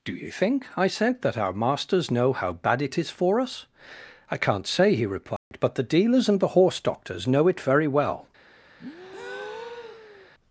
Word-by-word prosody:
"Do - - -7
you - - -11
think," 275 0 -1
I 185 +2 +2
said, 235 +7 -1
"that 115 - -2
our 95 -4 -2
masters 140 - -1
know 125 +2 +2
how 90 -7 -4
bad 90 +10 0
it 140 +1 -5
is 170 - -2
for 190 +5 +1
us?" 260 0 -6 0.6
"I - - -3
can't - - -1
say," 190 +2 +3
he 120 - -1
replied, 95 -4 -9
"but - - -1
the 135 - -1
dealers 225 - +3
and 205 -2 +3
the - - +1
horse 180 -1 +4
doctors - - -6
know 140 +6 +4
it 185 - +2
very 140 +3 +2
well. 145 0 -1
155 Hz, 175 wpm, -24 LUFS, 130-195 Hz, 0.6 s, horse